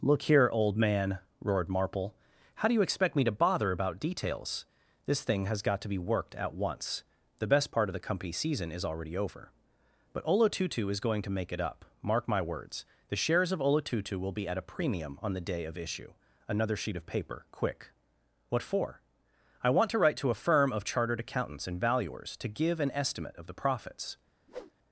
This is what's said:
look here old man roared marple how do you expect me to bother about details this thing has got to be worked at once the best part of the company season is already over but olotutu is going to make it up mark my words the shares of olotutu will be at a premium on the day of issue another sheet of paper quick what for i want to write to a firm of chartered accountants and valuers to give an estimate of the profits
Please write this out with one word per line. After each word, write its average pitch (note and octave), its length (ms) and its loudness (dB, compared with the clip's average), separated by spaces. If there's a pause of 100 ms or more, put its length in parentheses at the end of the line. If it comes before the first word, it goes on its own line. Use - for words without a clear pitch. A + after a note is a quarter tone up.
look C#3+ 220 4
here C#3 260 8
old G#2+ 280 2
man G2+ 420 2 (220)
roared F#2+ 280 2
marple F#2+ 460 0 (400)
how - 120 0
do A#3+ 60 4
you A3+ 80 4
expect F3+ 340 0
me C#3 80 6
to A2+ 80 4
bother C3+ 400 2
about F#2 280 -2
details - 680 -4 (400)
this C#3+ 160 0
thing G2 240 0
has G2+ 160 -2
got G2+ 200 0
to - 60 -8
be G2+ 120 -2
worked F#2+ 340 -2
at G2 220 -6
once F2+ 480 -4 (340)
the G#2+ 100 -2
best C#3 240 2
part A2 160 2
of F#2 60 -4
the F2+ 60 -4
company F#2 320 -4
season G2+ 400 -2
is F2 120 -4
already D#2+ 320 -4
over - 360 -4 (640)
but - 100 -4
olotutu F3+ 680 2
is G2+ 120 -2
going A2 200 0
to G2 80 -6
make F#2+ 220 -2
it E2+ 80 -4
up - 240 -4 (180)
mark A2 260 0
my G#2 120 2
words D#2+ 460 -6 (240)
the G2+ 60 -2
shares E3+ 360 2
of E3+ 80 -2
olotutu C#3 600 0
will F#2+ 120 -2
be F#2+ 160 -4
at F2+ 100 -2
a F#2 40 -2
premium E2+ 580 -4
on G2+ 120 -2
the F#2 80 -2
day E2+ 240 -4
of D#2+ 120 -8
issue - 360 -8 (340)
another G#2+ 300 0
sheet G2 180 -4
of F2 100 -6
paper - 460 -6
quick - 400 -4 (600)
what A#2+ 120 0
for - 380 -4 (640)
i B2 60 6
want F#3 200 4
to A3+ 80 0
write D3+ 200 6
to C3 120 2
a - 100 -2
firm C#3+ 320 4
of G#2+ 120 -2
chartered A#2 340 0
accountants - 480 -4
and F2+ 140 -4
valuers A#2 560 -2
to - 100 -8
give D#3+ 320 0
an C#3+ 140 0
estimate - 440 -4
of E2+ 120 -12
the - 80 -12
profits - 640 -4 (760)